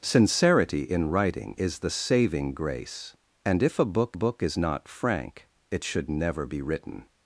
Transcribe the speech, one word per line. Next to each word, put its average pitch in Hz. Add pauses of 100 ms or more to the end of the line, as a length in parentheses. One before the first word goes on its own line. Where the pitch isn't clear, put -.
Sincerity 113
in 80
writing 82
is 92
the 87
saving 80
grace, 69 (300)
and 92
if 143
a 151
book 107
book 107
is 85
not 82
frank, - (240)
it 87
should 76
never 76
be 69
written. - (180)